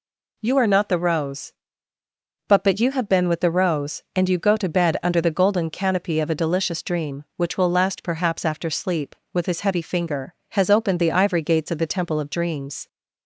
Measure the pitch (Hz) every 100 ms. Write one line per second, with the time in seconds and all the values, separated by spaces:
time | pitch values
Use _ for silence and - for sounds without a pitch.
0 | _ _ _ _ 214 269 226 196 214 175
1 | 175 170 139 139 - _ _ _ _ _
2 | _ _ _ _ _ 196 196 196 247 269
3 | 208 185 180 170 175 175 185 151 143 -
4 | _ - 185 180 208 214 175 180 175 156
5 | 180 170 170 156 190 185 165 - 196 185
6 | - 156 156 151 165 180 - 165 - 175
7 | 156 139 - - 175 - 180 180 185 -
8 | - 160 170 165 165 156 160 - - 170
9 | 143 - _ 180 170 170 202 175 156 180
10 | 170 143 135 _ _ - 190 208 220 175
11 | 165 175 202 170 151 160 151 156 160 -
12 | 170 156 147 170 170 151 139 - - _
13 | _ _